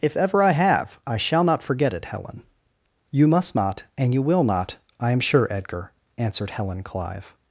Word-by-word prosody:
If 150 -1 -1
ever 195 +1 +3
I 195 -1 +6
have, 180 +4 +1
I 115 - -3
shall 160 +10 +2
not 165 -3 +2
forget 140 -1 -1
it, - - -8
Helen." - - -12 0.7
"You 145 +2 +5
must 180 +3 +2
not, 95 -3 -2
and 130 -2 +1
you 135 - +2
will 170 +6 +3
not, 95 -5 -2 0.2
I 120 0 0
am 125 - +2
sure, 130 -1 +3
Edgar," 95 -2 -8 0.3
answered 105 -4 -3
Helen 95 -3 -7
Clive. 95 0 -10
125 Hz, 190 wpm, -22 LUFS, 100-160 Hz, 0.7 s, I